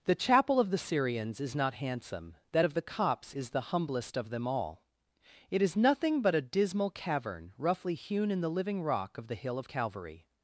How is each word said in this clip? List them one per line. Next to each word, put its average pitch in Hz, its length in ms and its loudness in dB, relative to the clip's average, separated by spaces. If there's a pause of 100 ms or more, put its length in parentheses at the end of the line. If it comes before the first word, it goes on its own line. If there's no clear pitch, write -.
The 180 100 4
chapel 262 440 6
of 202 120 2
the 185 80 2
Syrians 120 600 0
is 135 160 -4
not 135 200 0
handsome; 113 640 -6 (160)
that 160 120 6
of 151 120 2
the 165 80 0
Copts - 500 -2
is 135 160 -6
the - 240 -4
humblest 147 420 -2
of 113 140 -4
them 120 180 -4
all. 101 380 -4 (640)
It 190 140 2
is 180 120 0
nothing 277 460 4
but 190 140 4
a 156 60 4
dismal 196 500 0
cavern, 104 680 -4
roughly 175 380 -2
hewn 208 360 -2
in 185 100 0
the 160 100 0
living 185 320 -2
rock 113 340 -2
of 113 100 -10
the 113 140 -6
Hill 127 160 -4
of 131 140 -8
Calvary. 92 580 -6 (160)